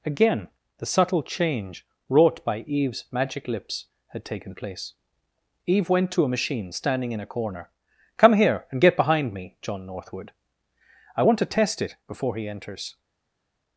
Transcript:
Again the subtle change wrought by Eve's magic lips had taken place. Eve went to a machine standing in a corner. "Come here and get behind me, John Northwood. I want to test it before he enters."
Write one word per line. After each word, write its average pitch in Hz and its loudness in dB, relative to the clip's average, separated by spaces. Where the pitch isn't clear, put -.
Again 151 0
the - -8
subtle 180 2
change 117 -4
wrought 143 6
by 110 -4
Eve's 143 -4
magic 135 -4
lips - -8
had - -12
taken 98 -10
place. - -12
Eve 185 2
went 185 2
to 175 2
a 131 2
machine 123 -4
standing 127 -4
in 107 -4
a 101 -10
corner. 98 -6
"Come 233 8
here 190 2
and 131 -4
get 175 8
behind 143 0
me, 92 -12
John 98 -8
Northwood. 95 -12
I 120 0
want 180 4
to - 0
test - 0
it - -6
before 107 -6
he 110 -6
enters." 101 -12